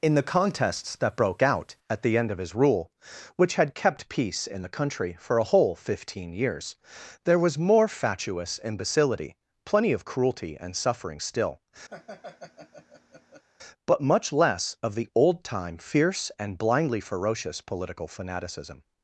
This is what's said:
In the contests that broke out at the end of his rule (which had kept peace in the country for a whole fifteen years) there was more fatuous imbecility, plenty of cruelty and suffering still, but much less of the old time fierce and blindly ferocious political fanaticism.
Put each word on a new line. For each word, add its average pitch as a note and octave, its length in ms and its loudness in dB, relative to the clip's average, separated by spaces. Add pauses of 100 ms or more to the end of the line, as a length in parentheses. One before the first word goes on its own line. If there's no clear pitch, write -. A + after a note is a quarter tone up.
In D#3 140 4
the C#3+ 80 6
contests F3+ 720 0
that A2+ 200 -2
broke G2+ 280 2
out B2 320 0 (120)
at A2 140 -4
the A2+ 160 2
end A#2 140 0
of F#2 80 -6
his F2+ 160 -8
rule A2+ 360 2 (440)
(which F3+ 180 2
had D3+ 220 2
kept - 340 0
peace - 380 -4
in F#2+ 160 -10
the F2+ 100 -10
country F#2+ 480 -4
for - 180 -4
a A2+ 60 4
whole A#2+ 320 4
fifteen - 560 -8
years) G2 460 -6 (480)
there E3+ 120 6
was E3+ 200 2
more G#3 320 6
fatuous F#2 720 -4
imbecility, A2 720 0 (300)
plenty G#3 260 2
of G#2+ 140 -2
cruelty A#2+ 520 -2
and F2+ 200 -10
suffering F2+ 420 -4
still, F2 440 -4 (2250)
but - 140 4
much D3+ 320 2
less C#3+ 500 2
of G#2+ 140 -2
the A#2 180 -4
old E3+ 300 4
time F2 340 -8
fierce - 640 0
and G2+ 180 -6
blindly A#2+ 420 2
ferocious F#2 600 -4
political F2+ 480 -8
fanaticism. F2+ 720 -10 (220)